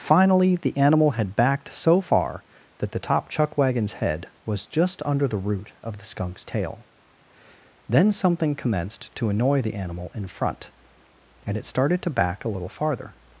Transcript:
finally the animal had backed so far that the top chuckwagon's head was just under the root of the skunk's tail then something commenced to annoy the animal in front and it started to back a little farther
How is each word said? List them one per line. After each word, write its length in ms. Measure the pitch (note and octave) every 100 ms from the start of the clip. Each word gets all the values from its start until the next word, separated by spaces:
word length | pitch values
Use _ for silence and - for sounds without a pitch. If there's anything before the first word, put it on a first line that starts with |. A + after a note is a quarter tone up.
finally 540 | - E3+ F#3+ F#3 F#3
the 200 | F3+ -
animal 360 | E3+ C#3+ D#3 D3+
had 240 | A#2 G2+
backed 360 | G2+ B2 C#3 -
so 300 | - D#3+ F3
far 420 | F#3 G2 D2+ E2 _ - _ _
that 120 | G#2
the 60 | F2+
top 320 | - D3 -
chuckwagon's 640 | - D3+ - C3+ B2 G#2
head 340 | - G2+ D#2 - _ -
was 180 | G2+
just 340 | - D3+ F3+ -
under 220 | D3 C#3 C3+
the 100 | G#2+
root 360 | G2 G2+ G2 -
of 160 | A2+ G#2
the 60 |
skunk's 380 | - - F2+ F2
tail 440 | - A2+ E2 - - _ _ _ _ _ - - _ _ -
then 240 | A#2 G#3
something 440 | G3+ F3+ F3 D3+
commenced 580 | C#3+ B2 F#2+ F2+ - -
to 160 | - A2+
annoy 320 | G2+ B2+ C#3+
the 140 | B2
animal 360 | G#2 F2+ F2 F2+
in 100 | -
front 460 | G2 - G#2+ - - _ _ _ _ _ _ _
and 100 | -
it 120 | G#2 -
started 340 | - C#3+ F3+
to 80 | F3+
back 340 | B2+ F2+ F#2
a 60 | A#2
little 180 | G2 F2+
farther 460 | - D#3 C3+ - - - -